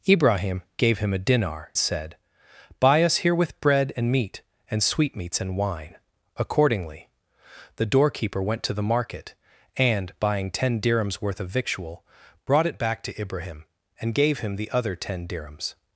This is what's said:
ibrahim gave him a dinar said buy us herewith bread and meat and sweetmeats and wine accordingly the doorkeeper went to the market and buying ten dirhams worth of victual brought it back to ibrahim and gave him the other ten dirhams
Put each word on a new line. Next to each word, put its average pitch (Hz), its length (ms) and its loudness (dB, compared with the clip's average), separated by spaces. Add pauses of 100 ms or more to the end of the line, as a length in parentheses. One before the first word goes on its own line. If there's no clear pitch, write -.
ibrahim 101 540 4 (140)
gave 117 200 4
him 101 160 0
a 95 60 0
dinar 92 580 0
said 78 380 -4 (640)
buy 143 240 6
us 170 160 2
herewith 175 420 0
bread 139 360 2
and 120 160 0
meat 127 300 -2 (280)
and 110 100 0
sweetmeats - 600 -2
and 95 160 -2
wine 87 400 -4 (400)
accordingly 95 720 0 (680)
the 117 100 0
doorkeeper 131 540 2
went 107 220 -2
to - 120 -4
the 101 80 -2
market 107 520 -4 (420)
and 110 440 0
buying 101 320 0
ten 123 260 0
dirhams 110 420 0
worth 101 200 -4
of 92 100 -6
victual 92 540 -6 (420)
brought 156 220 4
it 147 100 -6
back 113 240 -2
to - 180 -8
ibrahim 87 440 -6 (360)
and 113 140 -2
gave 143 240 2
him 101 160 -4
the 104 160 -6
other 110 240 -2
ten 87 320 -6
dirhams 76 480 -10 (220)